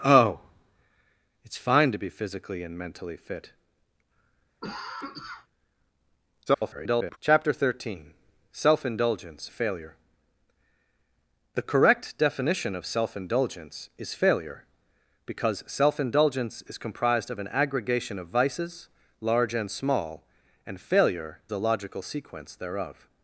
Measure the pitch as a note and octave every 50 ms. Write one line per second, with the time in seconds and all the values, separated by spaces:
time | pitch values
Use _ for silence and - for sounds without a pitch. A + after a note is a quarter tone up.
0 | - C3+ C#3+ C3 A#2 G#2 E2+ - - - - _ _ _ _ _ _ _ _ _
1 | _ _ _ _ _ _ _ _ _ A2+ - - - B2 B2+ C#3+ D#3 C3+ G#2+ F#2+
2 | G2 F2+ - - A2 F#2+ F#2+ F#2+ - - G2 F2+ F2 E2 E2+ F2 F2 E2+ D#2+ -
3 | F#2+ E2+ E2 E2 _ - G2 D#2+ - - _ _ _ _ _ _ _ _ _ _
4 | _ _ _ _ _ _ _ _ _ _ _ _ - - - - - - - -
5 | - C#4+ C#4 C#4+ - - - - _ _ _ _ _ _ _ _ _ _ _ _
6 | _ _ _ _ _ _ _ _ _ - C#3 - A2 - - - D#2 A2 A#2+ A#2+
7 | G#2+ E2+ - - - - D3+ D3+ - D3+ C#3+ - C#3+ B2+ A#2+ - - A#2 G2 E2
8 | D2 D2+ - _ _ _ _ _ _ _ _ - - D3 D#3 D3 - B2+ A2+ G#2+
9 | A#2+ A#2 A2 F2+ - E2+ D#2 D2+ - - - - A#2+ G#2+ G2 E2+ D#2+ D#2 - _
10 | _ _ _ _ _ _ _ _ _ _ _ _ _ _ _ _ _ _ _ _
11 | _ _ _ _ _ _ _ _ _ _ _ D#3+ - - - C3+ C#3+ G3 B3 B3
12 | - - - - D3+ D3 - - B2+ C#3+ F#3 - - G#2+ F#2+ F2+ F2+ - - A#2+
13 | A2+ G#2+ - G2+ F#2 E2+ A2+ B2+ C3+ G#2 - F2+ D#2 D2+ - - - _ _ -
14 | A2 - - - F#3+ F#3+ C#3+ F#2 D#2+ D2+ C#2+ - - _ _ _ _ _ _ _
15 | _ _ _ _ _ - A2 - - A2+ G#2 - - - - - C#3 D3 C#3+ -
16 | C#3 B2 A2 D3 D#3 D3 B2 C3 A#2+ A2 - - - - - - - A#2 G2+ -
17 | B2 A#2+ A#2+ A#2 G#2 - B2 G2+ G2 G2 - C3 D3 C#3+ C3+ B2+ G#2 G#2 B2 B2
18 | - - A2 F#2+ F2+ E2 G2 A#2+ C3 C#3 - - E3+ F3 - - - _ _ _
19 | _ _ _ _ A2 A2+ A2+ A#2+ A#2+ A2 A#2 A#2 G#2+ G2 - - - C#3 C#3 G#2+
20 | E2+ D#2 D#2+ - _ _ _ _ _ _ _ _ _ - G2+ F#2 - - F#3 G3+
21 | F3 A2+ F2+ E2+ D#2+ D#2 D#2 - _ _ G#2+ G2 G#2 A2+ A2+ G2+ G2+ F#2+ - G2
22 | F2+ - - D3 C#3 - - D#2+ D2 - - _ F#2 F2 F#2 G2+ F#2 D2+ C#2+ -
23 | - _ _ _